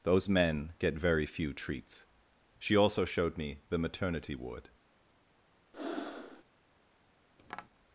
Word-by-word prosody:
Those 95 0 +5
men 85 -5 +3
get - - +2
very 80 -4 +3
few 75 -1 -4
treats. - - -6 0.5
She 105 - +2
also 105 0 +6
showed 85 -1 0
me 75 -3 -6
the 85 - 0
Maternity 80 -2 -3
Ward. 60 -1 -11
80 Hz, 100 wpm, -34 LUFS, 75-90 Hz, 0.5 s, also